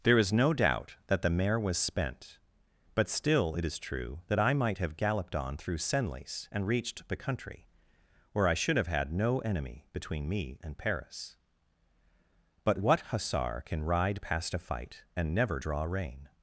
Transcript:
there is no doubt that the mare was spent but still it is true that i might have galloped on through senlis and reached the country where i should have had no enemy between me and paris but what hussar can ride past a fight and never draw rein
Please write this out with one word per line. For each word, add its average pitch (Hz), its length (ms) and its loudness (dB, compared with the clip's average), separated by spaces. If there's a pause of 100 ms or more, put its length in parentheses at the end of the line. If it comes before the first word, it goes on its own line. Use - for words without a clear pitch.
there 120 140 8
is 101 160 4
no 135 220 4
doubt 80 400 0 (120)
that 95 140 2
the 90 80 2
mare 95 300 2
was 98 180 0
spent - 640 -4 (560)
but 110 120 4
still 120 460 2
it 85 100 0
is 78 140 -2
true 64 520 -6
that 104 100 2
i 117 160 4
might 117 240 0
have 78 180 -4
galloped 104 380 -2
on 69 220 -2
through 85 200 -4
senlis 85 760 -4
and 101 140 -2
reached 117 420 -2
the 95 80 -4
country - 520 -8 (680)
where 101 140 4
i 85 80 4
should 156 220 0
have 101 100 2
had 73 260 0
no 113 260 2
enemy 73 540 -4
between 76 340 -4
me 78 360 -4
and 76 140 -8
paris - 600 -6 (1300)
but 104 160 4
what 123 220 4 (100)
hussar 62 520 -2
can 78 200 -2
ride 87 400 2
past - 320 -4
a 87 40 -2
fight - 440 -8 (120)
and 82 200 0
never 98 240 0
draw 76 260 -2
rein 78 460 -6 (140)